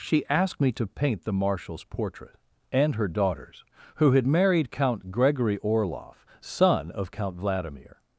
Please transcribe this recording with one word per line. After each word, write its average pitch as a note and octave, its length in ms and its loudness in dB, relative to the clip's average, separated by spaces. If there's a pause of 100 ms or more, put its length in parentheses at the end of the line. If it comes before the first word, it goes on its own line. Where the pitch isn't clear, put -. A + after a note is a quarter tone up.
She - 280 0
asked F3 300 0
me C3+ 140 4
to A2+ 140 -2
paint B2+ 380 -2
the A2 60 -2
Marshal's G2 520 -2
portrait, - 520 -8 (360)
and C#3 240 2
her G#2+ 120 0
daughter's, F2 560 -2 (340)
who C#3+ 160 6
had C3 140 4
married E3+ 460 2
Count A#2+ 400 -2
Gregory A#2+ 460 2
Orloff, G#2 680 -2 (160)
son G#2 520 0
of G2 180 -4
Count G2 260 -6
Vladimir. F2+ 640 -6 (180)